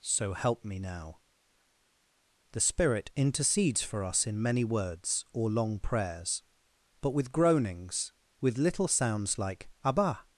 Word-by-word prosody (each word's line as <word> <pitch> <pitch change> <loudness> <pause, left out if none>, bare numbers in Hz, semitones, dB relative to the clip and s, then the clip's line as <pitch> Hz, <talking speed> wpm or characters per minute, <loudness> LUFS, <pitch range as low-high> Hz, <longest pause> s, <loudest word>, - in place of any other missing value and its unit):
So 100 -1 +1
help 115 +4 -1
me 100 -3 -8
now." 85 -4 -11 1.3
The - - -7
Spirit - - +3
intercedes 140 - +3
for 105 -3 -4
us 90 +2 +2
in 105 -1 -4
many 120 +1 +1
words 100 -5 -1
or 115 -2 -1
long 110 -1 -1
prayers, 90 -5 -3 0.6
but 140 - -1
with 135 -2 -1
groanings, 115 - +2 0.3
with 130 -2 +1
little 175 +5 +1
sounds 105 -8 +2
like 95 -3 -6
"Abba." 175 +8 +1
110 Hz, 135 wpm, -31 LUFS, 95-135 Hz, 1.3 s, Spirit